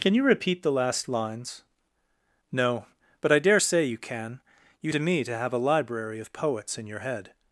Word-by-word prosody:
"Can 195 +2 +4
you 255 - +4
repeat 190 -8 +3
the - - +2
last 125 -2 0
lines?" 115 0 -5 0.9
"No; 120 -4 0 0.3
but 155 - +2
I 150 - +9
dare 200 +6 +6
say 175 -3 +4
you 120 -5 -3
can. 115 +1 -9 0.4
You 155 0 -4
to 150 - +1
me 160 -5 +1
to 120 -2 -5
have 125 +1 -3
a 125 - 0
library 120 -6 -1
of 110 - -13
poets 140 -11 -3
in 110 -2 -11
your 105 -1 -10
head." 125 -6 -7
125 Hz, 200 wpm, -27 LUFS, 115-155 Hz, 0.9 s, I